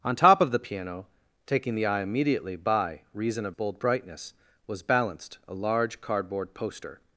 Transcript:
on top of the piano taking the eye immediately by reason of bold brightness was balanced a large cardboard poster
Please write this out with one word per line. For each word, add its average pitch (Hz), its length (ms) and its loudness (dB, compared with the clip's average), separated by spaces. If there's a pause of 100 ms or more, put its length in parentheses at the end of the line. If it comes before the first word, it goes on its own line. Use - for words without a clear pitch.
on 123 120 0
top 185 280 8
of 143 100 4
the 120 80 2
piano 92 480 -8 (380)
taking 131 300 0
the 110 100 0
eye 101 160 0
immediately 104 540 -2
by 90 460 0 (120)
reason 110 320 -2
of 95 100 -6
bold 101 280 -6
brightness 117 540 -2 (340)
was 101 160 -8
balanced 120 640 -2
a 95 80 -12
large 113 460 -2
cardboard 98 540 -4
poster - 480 -10 (140)